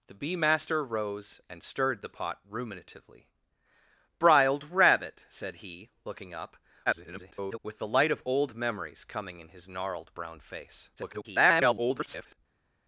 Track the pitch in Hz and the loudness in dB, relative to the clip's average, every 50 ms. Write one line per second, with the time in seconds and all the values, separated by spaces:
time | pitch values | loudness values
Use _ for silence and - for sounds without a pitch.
0 | _ _ 101 101 131 156 185 175 160 151 156 156 - - 165 156 143 120 113 107 | _ _ -12 -8 -6 -4 -2 2 4 4 2 2 2 -2 -2 -2 0 0 -2 0
1 | 107 104 101 104 101 - - - _ _ 90 85 - - - - 135 135 123 101 | 0 -2 -4 -6 -8 -12 -20 -20 _ _ -14 -12 -10 -8 -2 0 0 0 0 -2
2 | - - - - 95 85 - _ _ 101 101 113 127 113 95 90 82 - - - | -8 -12 -8 -6 -6 -6 -6 _ _ -8 -8 -6 -6 -6 -8 -12 -12 -16 -18 -18
3 | _ - 57 60 60 _ _ _ _ _ _ _ _ _ _ _ _ _ _ _ | _ -20 -20 -20 _ _ _ _ _ _ _ _ _ _ _ _ _ _ _ _
4 | _ _ _ _ 165 170 156 143 135 135 139 147 143 147 170 185 185 160 127 98 | _ _ _ _ 8 8 10 10 8 6 4 0 -4 -4 4 6 8 8 8 6
5 | 95 80 _ - - _ - - 104 95 87 - - 92 85 87 - _ _ _ | 2 -8 _ -16 -20 _ -12 -10 -10 -8 -8 -10 -14 -14 -14 -14 -16 _ _ _
6 | _ 107 101 - 101 92 87 82 87 - - _ _ _ _ _ _ 123 107 85 | _ -10 -10 -10 -12 -12 -10 -10 -12 -12 -14 _ _ _ _ _ _ -2 -2 -2
7 | 80 82 87 85 90 95 - - 98 98 107 113 - 104 104 _ 113 104 113 131 | -6 -14 -14 -14 -14 -12 -8 -6 -6 -6 -6 -6 -8 -10 -8 _ -6 2 4 4
8 | 147 156 151 - - 127 127 135 147 127 107 113 120 120 110 95 85 78 87 - | 4 4 0 -2 -2 0 2 2 0 0 -2 -4 -2 -2 -2 -4 -8 -10 -10 -14
9 | - - - 107 101 92 87 85 80 82 95 90 87 92 92 92 92 95 90 82 | -16 -8 -8 -8 -8 -8 -12 -14 -18 -18 -18 -18 -16 -10 -8 -4 -4 -4 -4 -6
10 | 82 - _ 87 85 82 82 80 - - 90 82 73 - - - - - _ - | -8 -12 _ -10 -10 -10 -10 -14 -14 -12 -12 -12 -12 -14 -18 -20 -20 -20 _ -12
11 | - - - 104 - - 95 - 151 175 170 165 175 - 113 104 120 123 139 - | -12 -10 -8 -12 -12 -4 0 4 4 4 4 4 4 2 2 2 0 0 0 -2
12 | - - - - - - - _ _ _ _ _ _ _ _ _ _ | -4 -8 -8 -12 -12 -14 -20 _ _ _ _ _ _ _ _ _ _